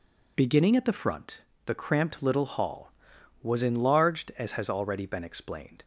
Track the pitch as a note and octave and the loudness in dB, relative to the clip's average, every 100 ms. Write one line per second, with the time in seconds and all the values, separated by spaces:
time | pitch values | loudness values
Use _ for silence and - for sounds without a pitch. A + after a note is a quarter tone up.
0 | _ _ _ - C3 D3+ F3+ B3 A#3+ - | _ _ _ 0 4 6 6 4 2 -2
1 | - D#2 - - _ _ - A#2 - D3 | -4 -6 -14 -20 _ _ -8 -8 0 0
2 | D#3 - C3 C3+ C#3 - F2+ - - _ | 0 0 0 0 0 -2 -4 -4 -16 _
3 | _ - - _ A2+ A#2 B2 A#2+ B2+ D3+ | _ -20 -20 _ -4 0 0 2 4 4
4 | E3 D#3+ - - A2 - G#2 G2 G2+ G2 | 4 0 -12 -8 -6 -4 -4 -2 -2 -4
5 | F#2+ F#2+ E2 - - D#2+ C#2+ - | -4 -6 -8 -12 -10 -12 -12 -20